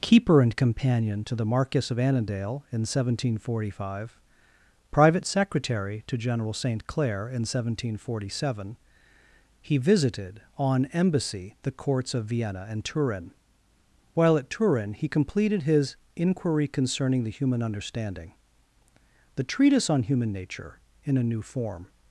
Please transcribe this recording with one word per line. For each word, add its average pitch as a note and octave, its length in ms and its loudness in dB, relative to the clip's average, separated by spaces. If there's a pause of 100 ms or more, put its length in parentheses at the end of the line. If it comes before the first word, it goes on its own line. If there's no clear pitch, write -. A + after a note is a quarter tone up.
Keeper F#3+ 400 8
and A#2 140 4
companion A2+ 680 2
to B2 100 -6
the A2+ 100 -2
Marquis B2+ 480 0
of A#2 60 -2
Annandale A#2 720 -2
in A2+ 160 -2
seventeen A#2+ 500 -2
forty A2 400 -6
five, G2 400 -8 (720)
private D#3+ 380 4
secretary G#2+ 800 -2
to B2+ 100 -4
General A2+ 380 -2
Saint A2+ 320 -4
Clair A2+ 420 -2
in B2 160 -2
seventeen A2+ 520 -4
forty G#2 360 -8
seven, A2 440 -6 (840)
he D3 160 0
visited B2 640 0 (160)
on C3+ 340 0
embassy C#3 680 -2
the C#3 100 -4
courts C3 440 -4
of A#2 100 -2
Vienna G#2+ 420 -4
and G#2+ 160 -6
Turin. A2+ 480 -4 (840)
While E3 220 6
at B2+ 120 -4
Turin A#2 460 2
he - 120 -4
completed G3 560 0
his D3 340 2 (180)
"Inquiry E3+ 520 0
Concerning C3 560 0
the A2 80 -4
Human B2+ 300 0
Understanding," G#2 680 -6 (1040)
the C3+ 80 -2
"Treatise C4+ 440 4
on D3 140 2
Human A#2+ 300 0
Nature" - 480 -10 (240)
in C#3 120 0
a B2+ 80 2
new A2+ 200 -2
form. G2 460 -8 (220)